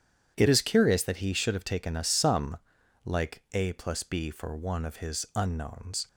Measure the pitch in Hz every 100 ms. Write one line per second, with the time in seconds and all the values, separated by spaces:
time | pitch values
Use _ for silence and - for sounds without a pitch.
0 | _ _ _ - 117 - - 226 185 92
1 | - 98 98 90 - 98 - 92 85 82
2 | - - 156 92 71 82 _ _ _ _
3 | - 90 80 - _ 98 95 87 - 82
4 | - 90 80 - 85 78 90 87 80 -
5 | 82 85 - - 95 82 73 85 87 90
6 | -